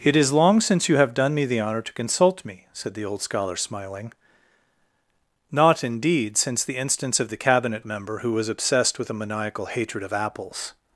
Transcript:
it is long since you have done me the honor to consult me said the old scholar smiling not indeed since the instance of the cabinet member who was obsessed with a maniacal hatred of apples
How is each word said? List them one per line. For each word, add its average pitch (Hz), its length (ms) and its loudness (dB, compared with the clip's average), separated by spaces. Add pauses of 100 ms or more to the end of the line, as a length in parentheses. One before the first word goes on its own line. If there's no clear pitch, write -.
it 147 120 4
is 143 160 6
long 175 300 6
since 180 280 2
you 160 60 6
have 139 180 4
done 135 220 2
me 147 100 0
the 123 140 0
honor 110 240 -2
to - 100 -12
consult 180 500 2
me 92 300 -16
said 104 220 -10
the 104 100 -6
old 101 160 -6
scholar 98 340 -4
smiling 101 560 -8 (1400)
not 156 320 4
indeed 117 560 0
since 123 240 -2
the 131 140 -6
instance 131 420 -2
of 120 100 -2
the 110 80 -8
cabinet 123 480 2
member 104 340 -8
who 120 120 -2
was 110 180 0
obsessed - 480 0
with 117 140 -8
a - 20 -6
maniacal 107 540 -6
hatred 113 360 -6
of 95 80 -8
apples 104 640 -6 (220)